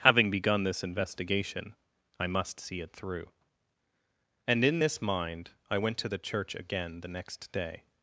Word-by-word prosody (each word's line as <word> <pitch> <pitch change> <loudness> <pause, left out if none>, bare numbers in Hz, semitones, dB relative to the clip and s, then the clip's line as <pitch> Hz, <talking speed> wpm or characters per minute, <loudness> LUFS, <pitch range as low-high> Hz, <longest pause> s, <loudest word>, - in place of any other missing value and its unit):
Having 120 -6 +10
begun 100 +1 +4
this 95 0 0
investigation, 95 +1 -2 0.4
I 90 - +2
must 90 +1 -1
see 90 -1 -6
it 80 - -10
through; 90 -5 -7 1.2
and 120 0 +6
in 155 +5 +6
this 155 -5 +3
mind 85 -4 -2 0.2
I 100 - +3
went 110 +3 +1
to 120 - -1
the 100 -2 -3
church - - -3
again 85 -3 -4
the 90 - -9
next 90 0 -9
day. - - -4
95 Hz, 165 wpm, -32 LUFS, 90-110 Hz, 1.2 s, Having